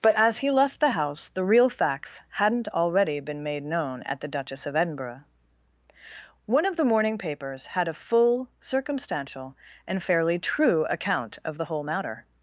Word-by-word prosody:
But 220 -1 +7
as 220 +1 +5
he 275 - 0
left 275 0 +3
the 295 - +5
house 150 - -1
the 185 - -3
real 235 +6 +7
facts 140 - -2
hadn't 220 +2 +1
already 170 -3 +1
been 145 +1 -8
made 145 -1 -4
known 150 -5 -3
at 135 0 -5
the 150 - -6
"Duchess 135 -1 -5
of 145 +1 -4
Edinburgh." 140 -6 -2 1.2
One 275 - +3
of 385 -3 -1
the 320 - +2
morning 220 -2 +2
papers 140 -6 -7
had 180 -2 -1
a - - -3
full, 240 +8 +2
circumstantial, 255 - -4 0.3
and 190 0 -2
fairly 170 -1 +2
true 170 - +2
account 185 - -2
of 155 -2 -5
the 165 - -3
whole 155 -2 -4
matter. 150 - -5
170 Hz, 175 wpm, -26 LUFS, 145-230 Hz, 1.2 s, But